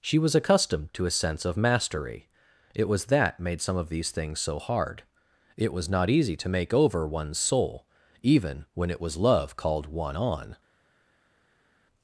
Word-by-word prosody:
She 155 - +2
was 160 -1 +3
accustomed 160 - +3
to 90 - -2
a 90 - -1
sense 80 -2 0
of 90 -1 -2
mastery; 120 0 0 0.5
it 110 - 0
was 105 -3 0
that 140 -5 +3
made 85 -2 -5
some 95 -1 -1
of 85 -3 -4
these 80 0 -3
things 80 -2 -5
so - - -2
hard. - - -4 0.5
It - - 0
was 90 -1 -5
not 90 0 +1
easy 150 0 +3
to - - -5
make 90 -2 -2
over 90 - +4
one's 75 0 -5
soul, - - +1 0.4
even 95 - +3
when 90 0 -3
it 85 - -5
was 85 -2 -5
love - - +3
called 75 -2 -2
one 75 -2 -6
on. - - -4
90 Hz, 175 wpm, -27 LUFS, 80-120 Hz, 0.5 s, over